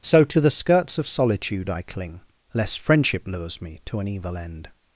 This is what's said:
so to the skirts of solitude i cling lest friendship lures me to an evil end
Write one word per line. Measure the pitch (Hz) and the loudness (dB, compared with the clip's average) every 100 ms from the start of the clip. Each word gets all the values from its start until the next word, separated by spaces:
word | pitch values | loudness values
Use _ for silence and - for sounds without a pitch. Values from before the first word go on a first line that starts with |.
so | - 160 | 6 6
to | 143 165 | 6 4
the | 151 | 4
skirts | - - 180 175 - | 2 2 2 2 -6
of | - | -4
solitude | - 127 104 - 98 92 | 0 2 2 -2 -4 -4
i | 87 | -6
cling | - - 90 85 _ _ _ | -8 -10 -10 -12 _ _ _
lest | 113 107 - | -2 -2 -2
friendship | - 156 139 92 - | 4 4 4 0 -6
lures | 92 85 - | -8 -8 -10
me | 87 78 | -12 -14
to | - 107 | -8 -6
an | 98 | -4
evil | 98 90 | -6 -6
end | 90 85 80 80 _ _ | -8 -10 -12 -16 _ _